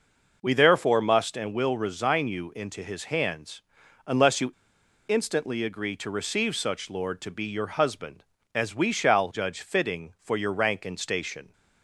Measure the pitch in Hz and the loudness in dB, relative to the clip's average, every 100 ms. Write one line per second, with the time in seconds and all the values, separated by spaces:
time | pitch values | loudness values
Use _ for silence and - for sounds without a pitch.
0 | _ _ _ _ 123 131 151 175 135 113 | _ _ _ _ 0 8 8 8 6 4
1 | 110 113 - 120 107 107 131 123 107 87 | 6 4 4 -6 -6 -2 0 0 -4 -2
2 | 120 160 135 92 85 - 104 - 92 92 | 0 0 0 -4 -6 -8 -10 -10 -10 -10
3 | - 160 113 78 73 - _ _ - _ | -6 -2 -2 -4 -14 -20 _ _ -20 _
4 | - 131 139 - 127 _ _ _ _ _ | -2 6 6 6 -4 _ _ _ _ _
5 | - 220 - 156 - 117 113 104 104 101 | -2 0 0 -2 -2 -4 -4 -4 -6 -4
6 | 107 101 - 208 226 - 110 95 - 92 | -4 -4 -2 -2 -2 -2 -4 -4 -6 -4
7 | 92 92 - 90 107 104 104 - 147 104 | -4 -4 -10 -8 -6 -4 -4 0 0 -2
8 | 80 69 _ _ _ 117 113 104 202 - | -14 -16 _ _ _ -4 -4 -2 -2 2
9 | 139 104 92 107 95 90 - 190 139 87 | 4 4 2 -4 -6 -6 -4 -2 -2 -4
10 | 82 _ - 107 101 95 110 98 - 90 | -10 _ -4 -2 -2 0 0 0 -8 -10
11 | - 92 82 73 67 _ _ _ | -4 -4 -4 -12 -18 _ _ _